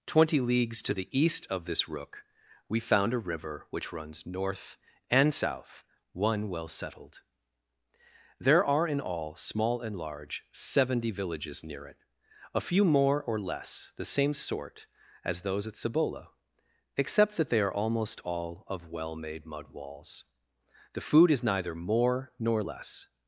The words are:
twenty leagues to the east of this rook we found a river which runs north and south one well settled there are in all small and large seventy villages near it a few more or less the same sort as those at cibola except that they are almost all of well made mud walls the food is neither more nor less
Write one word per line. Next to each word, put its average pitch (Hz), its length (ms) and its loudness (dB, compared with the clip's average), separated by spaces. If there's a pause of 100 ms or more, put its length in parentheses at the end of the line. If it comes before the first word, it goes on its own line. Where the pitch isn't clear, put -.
twenty 156 360 6
leagues 120 420 2
to 113 100 -2
the 95 140 -2 (100)
east 160 320 2
of 90 160 -2
this 85 220 -2
rook 73 380 -8 (420)
we 113 120 0
found 107 340 4
a 113 140 -2
river 78 420 -6
which - 240 -6
runs 78 320 -8
north 95 520 -4 (320)
and 139 240 4
south - 540 -4 (280)
one 104 360 0
well 82 200 -4
settled 73 520 -10 (1160)
there 143 260 4
are 151 220 2
in 143 140 -2
all 80 340 -4
small 117 480 0
and 107 140 -6
large 76 540 -8
seventy 123 600 0
villages 82 520 -6
near 71 240 -10
it 71 120 -18 (560)
a - 60 2
few 196 240 2
more 143 380 4
or 110 160 -2
less 80 580 -6
the 92 80 -4
same 143 280 2
sort - 540 -6 (380)
as 87 160 -2
those 98 260 -2
at 107 80 -10
cibola 117 540 -4 (680)
except 208 400 2
that 139 120 0
they 117 100 4
are 101 140 2
almost 110 480 0
all 85 480 -4
of 85 220 -6
well 80 260 -4
made 78 280 -8
mud 76 240 -10
walls 71 540 -6 (680)
the - 80 -6
food 165 300 6
is 123 120 2
neither 95 320 0
more 120 640 0
nor 113 240 2
less - 460 -8 (220)